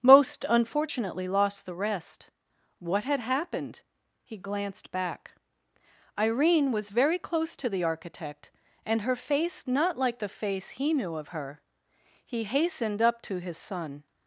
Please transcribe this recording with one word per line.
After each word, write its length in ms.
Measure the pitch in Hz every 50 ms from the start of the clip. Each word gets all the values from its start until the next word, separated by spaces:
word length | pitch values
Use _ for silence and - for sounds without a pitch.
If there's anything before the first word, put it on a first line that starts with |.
| -
Most 420 | 247 269 285 269 - - - - -
unfortunately 760 | 233 240 226 - - 294 311 302 - 254 214 185 - 185 185
lost 380 | 185 190 196 202 196 196 - -
the 80 | - 175
rest. 560 | 175 196 220 214 175 - - - _ - _ _ _ _ _ _ _ _ _ _ _
What 240 | 175 170 180 208 214
had 160 | 262 285 262
happened? 640 | 220 233 254 277 349 _ - 175 147 120 165 - _ _ _ _ _ _ _ _ _
He 140 | _ 226
glanced 540 | 190 185 196 202 202 202 202 190 - - -
back. 400 | - 185 185 175 147 - _ - _ _ _ _ _ _ _ _ _ _ _ _ _ _ _ _ _
Irene 540 | - 214 226 226 247 294 339 349 311 285 269
was 180 | 240 214 202 196
very 300 | 196 226 262 302 339 359
close 360 | - - 339 320 320 320 -
to 140 | - - 233
the 140 | 196 185 175
architect, 680 | 165 160 160 - 170 - - 170 147 147 _ - - _ _ _ _ _ _ _
and 160 | 208 226 226
her 140 | 196 247 254
face 520 | 247 - - 294 294 330 339 - - -
not 300 | 254 247 269 320 370 339
like 220 | 247 262 247 240 -
the 100 | 220 196
face 420 | - - 233 202 196 190 - -
he 220 | - - 269 302 320
knew 220 | 277 214 170 165
of 140 | 156 147
her. 320 | - - 160 143 135 147 _ _ _ _ _ _ _ _ _ _ _ _ _ _
He 180 | _ - 226 220
hastened 580 | 196 226 285 330 349 - - 233 214 208 202
up 200 | 226 233 233 233 -
to 140 | - 196
his 200 | 180 175 185 165
son. 460 | - - - 196 180 165 147 139 147 - _ _ _ _